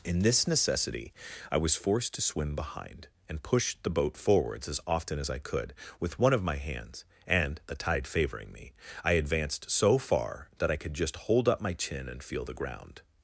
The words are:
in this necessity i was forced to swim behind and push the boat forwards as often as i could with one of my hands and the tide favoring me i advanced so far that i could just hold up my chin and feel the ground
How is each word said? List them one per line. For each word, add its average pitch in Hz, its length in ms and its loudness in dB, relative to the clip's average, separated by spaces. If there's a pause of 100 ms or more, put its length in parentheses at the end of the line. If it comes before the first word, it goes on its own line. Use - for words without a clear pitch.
in 87 160 0
this 113 280 4
necessity - 640 0 (380)
i 67 60 2
was 80 180 4
forced 113 400 0
to - 80 -4
swim 76 320 -2
behind 50 520 -8 (220)
and 78 140 -6
push - 400 0
the 98 80 -2
boat 73 260 0
forwards 62 500 2
as 76 200 -4
often 85 320 0
as 67 100 -2
i 65 80 -2
could - 380 -4 (240)
with - 180 -4
one 131 160 6
of 107 100 2
my 80 120 0
hands 67 500 -8 (220)
and 78 400 2
the - 80 -6
tide 71 320 -2
favoring 60 440 -2
me - 220 -16 (300)
i 87 80 2
advanced 78 580 0
so 110 300 6
far 60 580 0
that 78 140 0
i 78 40 2
could 76 200 -4
just 78 240 -2 (100)
hold 120 220 6
up - 100 0
my 98 140 -2
chin 67 340 -6
and 62 160 -10
feel 64 220 -6
the 62 80 -8
ground 52 480 -8 (220)